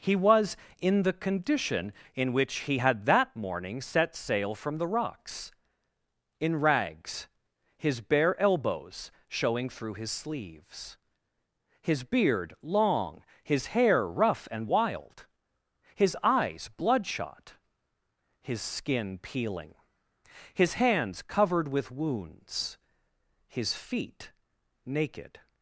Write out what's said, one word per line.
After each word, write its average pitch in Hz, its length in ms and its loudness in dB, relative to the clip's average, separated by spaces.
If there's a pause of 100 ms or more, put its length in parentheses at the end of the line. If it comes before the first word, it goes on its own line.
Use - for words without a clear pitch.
He 196 140 2
was 202 420 4 (220)
in 196 240 4
the 180 100 2
condition 180 800 -2 (220)
in 127 180 0
which 131 280 0
he 139 180 0
had 120 260 2
that 208 320 4
morning 95 460 -4
set 165 340 0
sail 104 400 -2
from 151 220 -6
the 170 100 -2
rocks; - 640 -6 (880)
in 160 180 0
rags, 113 680 0 (480)
his 135 240 0
bare 151 400 2
elbows 110 720 0 (160)
showing 123 400 -2
through 110 280 -8
his 110 140 -8
sleeves; 98 840 -10 (880)
his 139 220 0
beard 123 580 2
long, 156 640 0 (180)
his 143 220 0 (100)
hair 185 320 4
rough 156 420 0
and 110 180 -6
wild; 131 600 -2 (720)
his 196 260 4
eyes 170 480 0
bloodshot, 180 840 -2 (840)
his 117 220 -6
skin 104 560 -2
peeling, 95 560 -6 (800)
his 180 200 2
hands 175 500 2
covered 170 460 2
with 135 200 -2
wounds; 120 880 -6 (680)
his 107 260 -4
feet - 580 -8 (540)
naked. 139 540 -4 (220)